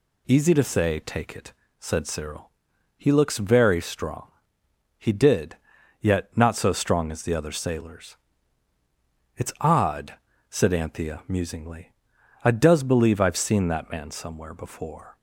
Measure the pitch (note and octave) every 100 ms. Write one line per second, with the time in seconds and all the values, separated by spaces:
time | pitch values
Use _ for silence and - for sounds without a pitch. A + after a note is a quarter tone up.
0 | _ _ - C3+ D3+ D#3 B2 - E2 D#2+
1 | - - D2+ - - _ _ _ - E2+
2 | D2 - D2+ D2+ - _ _ _ _ _
3 | C#3+ C#3+ D3 - G2 A#2+ A2+ E2+ - -
4 | D#2+ D#2+ - _ _ _ _ _ _ _
5 | - G2+ C#3+ G2 D2+ - _ _ _ _
6 | G#2 F#2+ - - A#2 - G#2 E2+ - F2
7 | D#2+ D#2 - E2 D2+ - F2+ D#2+ D#2+ E2
8 | - - _ _ _ _ _ _ _ _
9 | _ _ _ - - - D3+ D#3+ F2+ D2
10 | D2 - _ _ _ - G2+ F2+ D#2+ -
11 | D#2 D2+ - F#2 E2+ E2 D#2+ E2 - _
12 | _ _ _ _ B2 A2+ D#3+ E3 C3 B2+
13 | A#2 G2+ F#2 - - G#2 F2 D#2+ - E2
14 | D2+ - E2 D#2+ D#2 D#2+ F2+ - D#2+ D#2
15 | - _